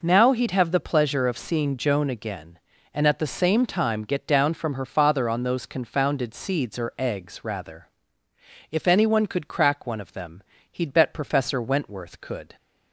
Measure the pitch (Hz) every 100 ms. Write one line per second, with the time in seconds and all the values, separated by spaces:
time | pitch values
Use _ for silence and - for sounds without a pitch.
0 | 165 185 240 233 240 190 170 170 - 156
1 | 147 139 127 120 - 160 147 131 147 143
2 | 143 120 110 90 80 85 _ _ _ 143
3 | 151 147 151 - 180 220 254 190 131 107
4 | 107 139 - 139 147 165 160 131 135 -
5 | 147 143 120 120 123 127 - 135 120 143
6 | 139 143 120 - - 185 120 - 117 -
7 | 127 101 90 - 113 98 85 82 - _
8 | _ _ _ _ - - _ 156 180 190
9 | 220 220 214 175 - - 147 143 - 110
10 | 98 101 85 87 - _ _ - 160 165
11 | 147 - 139 135 - 131 117 139 - 101
12 | 87 - - 95 78 - _ _ _